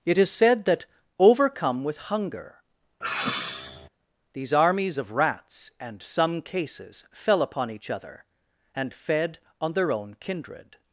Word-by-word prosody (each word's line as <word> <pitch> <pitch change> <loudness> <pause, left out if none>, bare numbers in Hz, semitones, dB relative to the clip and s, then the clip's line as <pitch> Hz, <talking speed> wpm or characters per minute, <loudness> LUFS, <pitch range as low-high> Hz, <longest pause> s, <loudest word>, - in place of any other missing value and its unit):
It 175 +1 +2
is 195 -1 +7
said 230 -2 +6
that, 180 -3 +2 0.3
overcome 205 - +5
with 150 +1 -4
hunger, 205 -5 -7 1.7
these 135 +1 -5
armies 175 +1 +3
of 110 -6 -6
rats - - 0
and 115 -6 -13
some 165 0 +1
cases 175 -3 -5
fell - - +2
upon 125 -3 -4
each 105 -1 -11
other, - - -9 0.5
and 135 -2 -5
fed 165 +1 -2 0.2
on 160 +1 -3
their 185 -4 +1
own 105 -1 -7
kindred. 180 -6 -10
165 Hz, 130 wpm, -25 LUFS, 135-190 Hz, 1.7 s, is